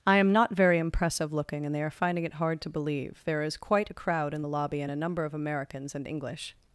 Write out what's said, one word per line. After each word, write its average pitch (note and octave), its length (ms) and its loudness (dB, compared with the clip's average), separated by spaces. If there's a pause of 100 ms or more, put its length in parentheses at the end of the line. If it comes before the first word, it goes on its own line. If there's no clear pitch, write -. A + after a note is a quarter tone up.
I G3 120 6
am G3 140 6
not A3 240 4
very F3+ 240 6
impressive E3 540 0
looking D3 320 -2
and D3 100 -2
they D3 60 -2
are D3+ 100 -2
finding F3 320 -2
it E3 100 -6
hard D#3+ 280 -2
to - 80 -8
believe. D3 560 -4
There D#3 180 0
is D#3 140 -4
quite G#3 320 2
a - 40 -16
crowd D#3 400 -2
in D3+ 100 -4
the D3 60 -4
lobby D3 340 -2
and C#3+ 100 -4
a C#3+ 60 -4
number E3 280 -2
of D3+ 100 -6
Americans C#3+ 600 -6
and C#3 140 -6
English. D3 480 -8 (180)